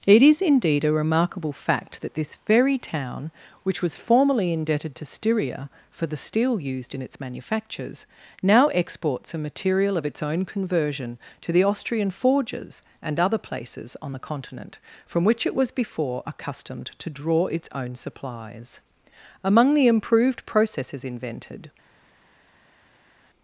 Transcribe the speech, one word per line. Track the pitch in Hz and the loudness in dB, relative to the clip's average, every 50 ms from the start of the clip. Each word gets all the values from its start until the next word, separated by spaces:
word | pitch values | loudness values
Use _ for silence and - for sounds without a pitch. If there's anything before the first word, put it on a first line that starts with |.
| _ | _
It | - 202 233 262 | 8 8 10 10
is | 302 302 - | 8 6 6
indeed | 381 320 285 254 - 160 147 147 147 | 4 4 4 4 4 2 2 2 2
a | 151 | 2
remarkable | 156 156 151 156 160 160 175 175 - 170 156 151 | 2 2 2 2 2 2 2 0 -2 -6 -6 -6
fact | 139 - - - 147 117 - - - - | -6 -4 0 0 0 0 -2 -10 -14 -10
that | - - _ | -10 -8 _
this | 156 151 - - _ _ | -4 -6 -6 -8 _ _
very | - 214 233 262 277 277 | 2 4 4 4 2 0
town, | 254 - - - 147 135 123 127 123 139 160 _ - - - - _ _ | -2 -4 -6 -4 -4 -4 -4 -6 -8 -8 -10 _ -14 -20 -20 -20 _ _
which | 190 185 - | -4 -2 0
was | - 165 - | -2 -4 -4
formerly | - - - 233 254 277 277 269 240 185 175 165 | -6 2 4 4 6 6 4 2 2 0 0 0
indebted | 160 156 151 151 143 - 156 135 | 0 0 0 -2 -2 -2 -6 -10
to | - 147 | -10 -10
Styria | - - - - 214 233 226 156 127 - - 135 - _ - _ _ | -10 -10 -2 0 0 0 0 -2 -4 -4 -8 -10 -12 _ -20 _ _
for | _ - 170 | _ -6 -4
the | 143 151 | -4 -4
steel | - - - - 220 240 262 247 | -6 -8 -2 0 0 0 2 0
used | 190 143 135 131 131 123 - - | -2 -2 -4 -6 -6 -6 -8 -8
in | 131 | -8
its | 131 - - - | -8 -10 -10 -10
manufactures, | 139 127 123 127 123 - 220 220 _ _ - - - 135 135 - - _ _ _ - - - - | -10 -10 -8 -10 -6 -4 -4 -4 _ _ -10 -8 -8 -8 -10 -12 -14 _ _ _ -20 -20 -12 -2
now | - 190 208 240 285 302 | 2 4 6 6 6 4
exports | - 180 175 - - - - 151 131 - - - - | 2 0 -2 -2 -6 -2 -2 -2 -2 -2 -6 -8 -6
a | 160 | -6
material | 151 151 _ - - 190 190 190 196 202 196 | -6 -6 _ -2 0 0 2 2 2 2 0
of | 170 135 | 0 -2
its | 147 - - - | -4 -4 -4 -4
own | 147 156 175 190 | -2 0 -2 -2
conversion | - - 202 190 170 180 170 151 147 139 131 131 117 120 - - - - _ | -4 -4 -6 -2 0 0 0 0 0 -2 -6 -8 -8 -10 -12 -16 -20 -20 _
to | - - | -6 2
the | 165 175 190 | 2 4 4
Austrian | 196 202 - - - 240 220 202 196 | 4 0 -2 -4 -4 -2 0 -2 -2
forges | 180 - - 254 269 285 254 - - - - - - - _ _ _ _ | -2 2 2 4 4 4 0 -2 -6 -8 -8 -10 -12 -14 _ _ _ _
and | - 151 151 156 | -6 -4 0 2
other | 170 160 220 | 2 2 0
places | 208 - - 139 123 117 - - - - 120 - - | -2 -4 -6 -8 -6 -6 -6 -8 -8 -10 -10 -12 -10
on | - 139 | -10 -10
the | 135 127 | -10 -10
Continent | - - 151 139 127 - 131 123 - - - - _ - - - _ | -8 -6 -8 -8 -6 -10 -12 -14 -14 -14 -16 -20 _ -20 -20 -20 _
from | - - 175 170 | -4 -2 2 2
which | 208 233 - - | 2 2 2 0
it | - - | -2 0
was | - 269 - | 0 -2 0
before | _ - - - - - 151 131 123 127 - | _ -4 -4 -4 -4 -4 -4 -4 -4 -6 -8
accustomed | - - - - - 135 - - - - 127 127 - - _ | -10 -12 -8 -8 -8 -8 -8 -10 -10 -10 -10 -10 -12 -14 _
to | - 165 | -10 -10
draw | 143 139 143 160 165 160 180 | -10 -6 -2 0 2 2 2
its | - - 165 - - | 0 -2 -6 -6 -6
own | - 143 127 123 127 | -6 -6 -4 -4 -6
supplies. | - - 139 _ - - 131 120 117 113 107 110 110 117 - - - _ _ _ _ _ _ _ - - - - _ - | -6 -8 -8 _ -8 -10 -10 -8 -10 -12 -12 -12 -10 -10 -10 -10 -10 _ _ _ _ _ _ _ -20 -20 -20 -20 _ 2
Among | 190 202 226 247 277 302 | 4 6 6 6 6 6
the | 302 269 | 6 6
improved | 240 233 220 - - 233 226 240 262 247 - _ | 6 4 4 2 4 4 4 4 4 0 -2 _
processes | - - 214 220 214 - - 127 - - 127 139 | 0 2 2 2 2 0 -4 -6 -6 -6 -8 -6
invented | 131 123 117 123 120 120 - - - 123 117 147 143 _ _ _ _ _ _ _ _ _ _ _ _ _ _ _ _ _ _ _ _ _ _ _ _ _ _ _ _ _ _ _ _ _ _ | -6 -6 -6 -6 -8 -8 -8 -10 -12 -12 -14 -14 -18 _ _ _ _ _ _ _ _ _ _ _ _ _ _ _ _ _ _ _ _ _ _ _ _ _ _ _ _ _ _ _ _ _ _